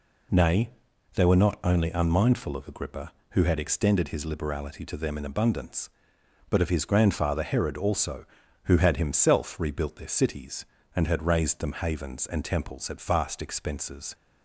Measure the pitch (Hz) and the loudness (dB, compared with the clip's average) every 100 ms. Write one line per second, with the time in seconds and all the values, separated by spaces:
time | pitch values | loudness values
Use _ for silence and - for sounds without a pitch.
0 | _ _ _ 90 85 92 123 - _ _ | _ _ _ 4 4 2 0 -8 _ _
1 | _ - 90 92 101 - 90 87 82 85 | _ 2 6 6 4 2 0 2 2 0
2 | 85 85 117 123 - 67 71 - 71 69 | 2 4 4 2 -2 -8 -10 -10 -10 -8
3 | 76 _ _ 95 85 78 73 - 104 98 | -12 _ _ 2 2 2 -2 0 2 2
4 | 80 78 78 76 76 73 71 - 82 78 | 0 -4 -6 -4 -4 -6 -8 -10 -10 -6
5 | 76 76 71 71 117 80 62 - - _ | -4 -4 -4 0 0 0 -6 -12 -12 _
6 | _ _ _ _ _ 95 85 85 - 101 | _ _ _ _ _ 0 2 0 2 4
7 | 110 - 76 73 76 131 80 71 101 104 | 4 4 -2 -2 -2 0 -2 -2 -2 -2
8 | - 67 - _ _ _ - 87 90 71 | -4 -8 -14 _ _ _ 2 4 6 4
9 | 76 73 - 107 - - 80 71 78 - | 0 2 2 2 0 -4 -4 -2 -4 -6
10 | - - 131 - 65 - - _ _ - | -10 0 0 0 -14 -16 -16 _ _ -2
11 | 80 80 80 82 78 - 76 - 85 76 | 0 2 2 2 2 -2 -6 -4 -4 -4
12 | 71 64 - 82 - 82 - 65 - 69 | -8 -10 -4 -4 -2 -4 -4 -10 -10 -10
13 | - 85 73 - 73 - 78 71 - 69 | -2 -2 -2 -8 -8 -6 -6 -6 -8 -12
14 | - - _ _ | -14 -18 _ _